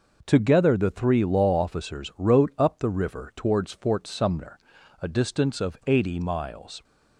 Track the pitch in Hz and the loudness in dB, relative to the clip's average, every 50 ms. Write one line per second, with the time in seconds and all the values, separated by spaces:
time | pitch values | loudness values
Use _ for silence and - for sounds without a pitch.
0 | _ _ _ _ - - - 131 107 120 139 180 175 165 123 98 101 95 - - | _ _ _ _ 0 2 2 4 6 6 4 6 6 4 2 2 0 -2 -2 0
1 | 120 123 127 120 107 87 92 98 98 98 90 82 87 87 - 85 - - 78 71 | 0 2 2 2 2 2 2 2 2 2 2 0 -2 -2 -4 -10 -10 -8 -12 -12
2 | 69 - _ - 90 107 120 135 143 147 _ - 135 160 _ _ - 113 95 92 | -12 -14 _ -4 2 4 4 4 4 2 _ -2 -2 -2 _ _ -6 -4 -2 -2
3 | 92 80 - 67 65 - _ - - 113 107 104 95 - - _ - 120 110 98 | -4 -4 -6 -10 -16 -16 _ -6 -2 0 0 0 -2 -4 -12 _ -4 -2 -2 -2
4 | - - - - 113 101 90 78 - - - _ _ _ _ - - _ _ _ | -4 -10 -4 -2 0 0 0 -2 -6 -12 -20 _ _ _ _ -20 -20 _ _ _
5 | - 90 82 117 123 - - - 139 139 - - 101 90 - - _ 131 139 131 | -10 -4 -2 -2 -2 -2 -2 -2 -2 -2 -2 -4 -6 -6 -6 -6 _ 0 0 2
6 | 104 92 87 87 87 87 87 80 73 65 55 - - - - - _ _ _ _ | 0 -2 -4 -4 -4 -4 -4 -4 -6 -8 -12 -16 -18 -18 -20 -20 _ _ _ _
7 | _ _ _ | _ _ _